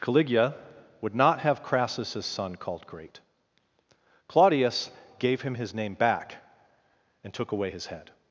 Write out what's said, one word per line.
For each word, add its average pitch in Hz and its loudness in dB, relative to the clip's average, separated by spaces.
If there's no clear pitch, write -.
Caligula 127 2
would 107 -6
not 147 4
have 147 0
Crassus' 120 -2
son 95 -6
called 87 -10
Great; - -18
Claudius 151 4
gave 127 0
him 131 -6
his 113 -6
name 107 -6
back, 101 0
and 101 -14
took - -4
away 101 -2
his 87 -8
head. - -14